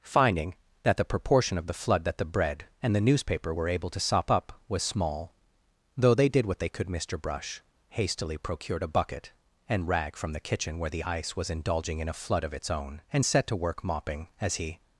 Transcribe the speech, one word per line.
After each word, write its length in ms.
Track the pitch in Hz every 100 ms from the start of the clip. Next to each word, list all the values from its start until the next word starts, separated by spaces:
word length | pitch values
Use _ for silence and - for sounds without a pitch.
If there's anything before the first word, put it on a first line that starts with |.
Finding 540 | - 147 127 87 82 - _ _
that 160 | - 98
the 80 |
proportion 540 | - 92 - 135 - 90
of 80 | 85
the 80 |
flood 320 | 85 - 92 85
that 100 | -
the 80 |
bread 400 | 80 87 80 73 - _
and 140 | 123 104
the 100 | 110
newspaper 480 | 143 - 85 82
were 160 | 82 85
able 220 | 90 87
to 100 | -
sop 300 | - 98 -
up 320 | 101 - - _
was 140 | 95
small, 500 | - 104 82 73 87 _ _ _ _ _ _ -
though 160 | 123
they 160 | 117 139
did 160 | 131 104
what 140 | 90
they 100 | 85
could, 180 | - 90
Mister 300 | 85 - 85
Brush 460 | 80 73 - - _ _ _
hastily 480 | - 95 - 80 78
procured 460 | - 85 - 82
a 100 | 87
bucket 380 | 95 - 64 - _ _ _ -
and 200 | 104 85
rag 280 | 85 76 -
from 180 | 82
the 120 | 76 -
kitchen, 320 | - - 85
where 140 | 80
the 120 | 80
ice 320 | 85 85 - -
was 140 | 82
indulging 480 | 80 82 82 80 78
in 100 | 80
a 60 |
flood 300 | - - 92
of 100 | 78
its 160 | 73 -
own, 320 | 78 69 73 _
and 140 | 143
set 240 | 131 143 -
to 80 |
work 300 | 101 85 -
mopping. 420 | 95 78 - 73 85 _
As 140 | 98
he 260 | - 80 78 _